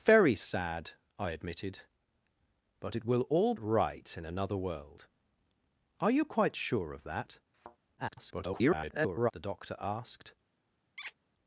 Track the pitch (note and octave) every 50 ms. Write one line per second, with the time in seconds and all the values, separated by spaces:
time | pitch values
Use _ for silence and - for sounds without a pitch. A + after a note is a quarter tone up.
0 | _ - A3 A3 G3 C#3+ G#2 - - - - G2 F2+ E2+ E2 E2+ D#2 - - _
1 | _ _ _ - G2+ F2+ E2 E2 - F2 E2+ - - G2 F#2+ - - _ _ _
2 | _ _ _ _ _ _ _ _ _ _ _ _ _ _ _ _ F#2+ G2+ A2 A#2
3 | A2+ A2+ B2 A#2+ - - D3 E3+ G3+ A#3+ A#3 - A2 G#2 A2+ G#2+ F2+ D2 C#2+ -
4 | - - - F2 E2 D#2+ E2+ F#2 G2 F#2+ G2+ F#2+ F#2 F#2 E2 C#2+ C#2+ D2 D2 C#2+
5 | - _ _ _ _ _ _ _ _ _ _ _ _ _ _ _ _ _ _ _
6 | E3 G#3 B3+ D4 D#4 - - A3+ G3+ E3 - - - - C3 G#2+ F2 D2+ C#2 C#2
7 | _ D2+ D#2+ G#2 - - - - _ _ _ _ _ - _ _ _ _ _ _
8 | B2 A#2 - - - - - F2+ F2 - G2 - A2+ D3 - - - D2+ - -
9 | D#3 G2 E2+ A2+ A#2+ A#2 - E2+ D#2 G2+ G2+ - - - - - - G2 G#2 A2+
10 | A#2+ - - - - - _ _ _ _ _ _ _ _ _ _ _ _ _ -
11 | - - _ _ _ _ _ _ _